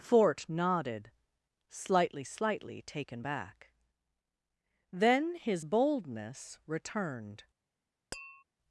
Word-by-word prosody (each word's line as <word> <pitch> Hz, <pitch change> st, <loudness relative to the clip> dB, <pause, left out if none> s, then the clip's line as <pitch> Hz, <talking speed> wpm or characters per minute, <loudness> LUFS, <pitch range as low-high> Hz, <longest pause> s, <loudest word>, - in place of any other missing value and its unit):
Fort 230 Hz, -8 st, +5 dB
nodded, 160 Hz, -, -1 dB, 0.6 s
slightly 175 Hz, -7 st, +1 dB
slightly 215 Hz, -, -3 dB
taken 130 Hz, -5 st, -9 dB
back. 140 Hz, +3 st, -8 dB, 1.2 s
Then 255 Hz, -, +5 dB
his 195 Hz, -, -3 dB
boldness 155 Hz, -, -1 dB
returned. 155 Hz, -, -6 dB
165 Hz, 70 wpm, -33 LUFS, 130-220 Hz, 1.2 s, Fort